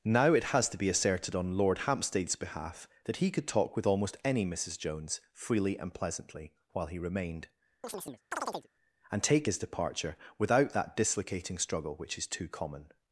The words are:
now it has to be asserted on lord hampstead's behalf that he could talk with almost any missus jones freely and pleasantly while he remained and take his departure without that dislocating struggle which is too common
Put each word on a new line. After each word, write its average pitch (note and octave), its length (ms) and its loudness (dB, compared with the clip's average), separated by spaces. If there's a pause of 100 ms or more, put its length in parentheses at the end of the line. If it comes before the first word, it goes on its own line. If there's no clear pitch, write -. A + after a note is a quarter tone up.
now B2 300 6
it A#2 120 4
has B2+ 240 4
to - 100 -8
be G2 100 4
asserted F#2 460 2
on F#2 240 0
lord F#2+ 200 4
hampstead's - 560 0
behalf - 520 -10 (180)
that A2+ 120 -2
he F#3+ 120 2
could - 180 -2
talk - 280 2
with G#2+ 100 -2
almost G2 400 2
any C3 200 2
missus E2+ 300 -4
jones D#2 460 -6 (100)
freely G2 460 0
and F2 160 -8
pleasantly E2 600 -8 (180)
while E2+ 160 -4
he E2+ 100 -8
remained E2+ 520 -4 (1600)
and G#2 100 0
take D3 260 4
his G2+ 120 0
departure - 600 -4 (200)
without A#2 360 4
that - 220 0
dislocating F#2+ 600 -2
struggle D#2 380 -2
which D#2 240 -8
is - 80 -6
too - 200 -6
common D2 460 -8 (180)